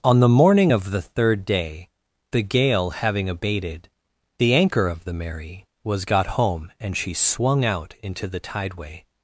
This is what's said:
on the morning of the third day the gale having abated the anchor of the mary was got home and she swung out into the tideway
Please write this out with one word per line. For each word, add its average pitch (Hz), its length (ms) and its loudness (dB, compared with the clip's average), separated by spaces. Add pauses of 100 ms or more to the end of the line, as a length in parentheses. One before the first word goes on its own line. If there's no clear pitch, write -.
on 123 160 6
the 123 100 8
morning 175 440 6
of 98 200 0
the 98 100 -2
third 113 420 0
day 85 460 -4 (420)
the 117 100 0
gale 104 500 0
having 101 360 -2
abated 90 600 -6 (480)
the 120 160 4
anchor 139 340 2
of 85 160 -6
the 87 80 -6
mary 82 540 -10 (180)
was 101 220 -4
got 95 320 0
home 87 420 -2
and 98 160 -6
she - 180 -6
swung 131 520 0
out 90 360 -4
into 98 240 -8
the 92 140 -6
tideway 87 640 -10 (200)